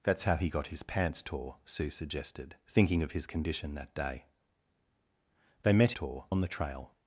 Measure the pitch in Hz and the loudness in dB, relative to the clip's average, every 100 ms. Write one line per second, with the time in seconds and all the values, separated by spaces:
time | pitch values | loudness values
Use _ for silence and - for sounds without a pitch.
0 | - 95 - 78 87 76 - 73 - - | 0 0 2 2 2 -2 -4 -10 -6 0
1 | 87 67 - 71 65 - - - 76 - | 0 -2 -8 -8 -8 -14 -12 -6 -6 -4
2 | 76 73 71 - 69 - _ - 92 85 | -6 -6 -8 -12 -14 -16 _ 4 6 4
3 | 76 87 - 82 80 78 76 73 69 - | 0 -4 -6 -4 -4 -4 -6 -8 -8 -6
4 | 69 64 _ _ _ _ _ _ _ _ | -6 -6 _ _ _ _ _ _ _ _
5 | _ _ _ _ _ _ 107 101 120 - | _ _ _ _ _ _ 6 8 6 4
6 | 71 65 - 95 90 - 73 67 67 _ | -6 -8 -2 0 0 -2 -4 -4 -14 _